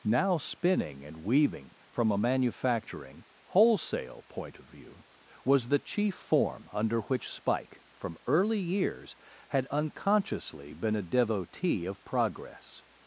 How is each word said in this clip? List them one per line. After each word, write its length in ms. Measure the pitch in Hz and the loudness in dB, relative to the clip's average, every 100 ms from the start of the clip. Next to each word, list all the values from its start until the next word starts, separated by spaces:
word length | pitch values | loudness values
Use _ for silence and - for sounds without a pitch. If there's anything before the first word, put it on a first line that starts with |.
Now 340 | 107 120 190 170 | 2 2 2 0
spinning 680 | - - 175 165 82 69 | -2 -2 2 2 0 -8
and 180 | 71 78 | -12 -8
weaving 520 | 85 135 139 82 67 - - | 2 4 4 0 -14 -20 -8
from 220 | - 110 | 0 2
a 60 | 101 | 2
manufacturing, 1080 | 117 131 127 - 127 117 - 82 67 73 - - | 2 2 0 0 0 0 -2 -12 -10 -16 -20 -20
wholesale 800 | - 185 233 214 - 87 64 58 - | 0 4 6 4 0 -4 -4 -12 -10
point 300 | - 76 - | -8 -8 -10
of 80 | |
view, 380 | 67 73 64 90 - - - - | -20 -18 -18 -20 -20 -20 -20 -6
was 240 | 131 135 120 | 2 2 4
the 120 | 139 | 0
chief 360 | - - 208 - | 0 -2 -2 -2
form 540 | - 151 98 64 - | 2 2 2 -2 -6
under 300 | 104 110 113 | -2 2 0
which 260 | - 131 - | 0 -2 -2
Spike 540 | - - 85 - - - | -4 -2 -2 -4 -20 -20
from 260 | - 92 82 - | -8 -8 -6 0
early 340 | 151 214 214 | 2 2 -2
years 560 | 170 196 139 65 - - - - - | -2 0 0 -2 -14 -20 -20 -20 -2
had 180 | 139 131 | -2 0
unconsciously 1040 | 147 156 - - 208 - 92 - 73 73 | -2 -2 -2 2 2 2 -6 -6 -12 -12
been 200 | 78 110 | -4 0
a 80 | 107 | 0
devotee 840 | 87 123 113 104 87 - 180 107 | 2 2 2 0 -2 -2 0 0
of 200 | 87 101 | -2 -6
Progress. 800 | - 127 113 80 67 - - - - - | -4 0 0 -2 -12 -14 -18 -20 -20 -20